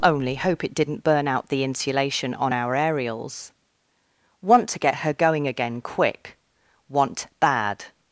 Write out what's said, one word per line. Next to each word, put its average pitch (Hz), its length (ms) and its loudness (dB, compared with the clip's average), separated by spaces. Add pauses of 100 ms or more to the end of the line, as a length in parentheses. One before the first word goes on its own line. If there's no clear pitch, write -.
"Only 139 320 2
hope 175 280 0
it - 100 -4
didn't 151 300 -2
burn 147 240 4
out 131 220 -2
the 135 140 -2
insulation 135 720 -2
on 131 200 -2
our 123 240 -2
aerials. 131 760 -4 (880)
Want 220 280 4
to - 100 -8
get 143 180 2
her 151 160 -2
going 156 340 2
again 120 340 -4
quick. - 560 -2 (520)
Want 139 380 -2 (120)
bad. 113 460 0 (260)